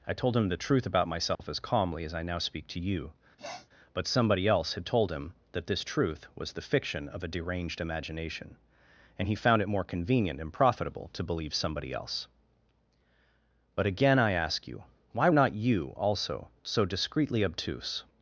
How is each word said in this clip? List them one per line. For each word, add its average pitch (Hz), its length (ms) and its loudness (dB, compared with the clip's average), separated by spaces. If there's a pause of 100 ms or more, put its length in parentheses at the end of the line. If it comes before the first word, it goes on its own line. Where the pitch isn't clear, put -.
I 95 60 -2
told 123 220 2
him 110 140 4
the 87 80 0
truth 135 280 2
about 90 220 4
myself 85 400 -4
as 76 120 -6
calmly 90 460 0
as 78 80 -8
I 82 100 -4
now 87 160 -2
speak - 280 -8
to - 120 -8
you, 87 320 -2 (840)
but 92 120 -4
somebody 107 400 2
else 92 280 2
had 92 100 -8
told 110 260 2
him 76 220 -6 (200)
that 87 140 -6
this 95 160 -2
truth 90 520 -2
was - 180 -8
the - 80 -8
fiction 78 480 -2
of 95 140 -8
a 85 60 -6
deranged 87 520 -4
imagination, 80 760 -6 (600)
and 101 100 0
he 110 60 0
found 113 280 6
it 95 60 0
more 98 160 0
convenient 90 540 0
and 80 140 -8
profitable 87 640 2
to - 80 -6
believe 82 320 -4
somebody 73 380 -4
else. - 340 -8 (1500)
But 98 120 2
again 131 320 4
I 107 140 4
ask 85 340 -2
you, 58 160 -12 (300)
why 135 200 4
not 139 220 4
you, 107 420 2
also, 92 520 -2 (140)
so - 220 0
discreetly 107 580 0
obtuse?" - 640 -4 (160)